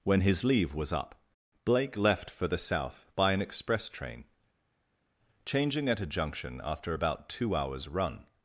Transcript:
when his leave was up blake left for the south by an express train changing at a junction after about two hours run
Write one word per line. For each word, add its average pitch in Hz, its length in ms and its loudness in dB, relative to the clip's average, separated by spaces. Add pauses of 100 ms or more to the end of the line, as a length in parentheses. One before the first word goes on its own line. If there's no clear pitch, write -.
when 98 180 6
his 92 220 4
leave 113 300 2
was 76 180 -2
up - 220 -4 (500)
blake 131 320 2
left 104 360 2
for - 160 -4
the 87 100 0
south 73 480 -4 (100)
by 95 180 4
an 95 80 0
express - 460 -4
train - 380 -12 (1200)
changing 143 420 0
at 104 140 0
a 92 40 -2
junction 76 560 -4
after 78 320 -4
about - 380 -2
two 110 240 0
hours 67 340 -2
run 78 380 -4 (200)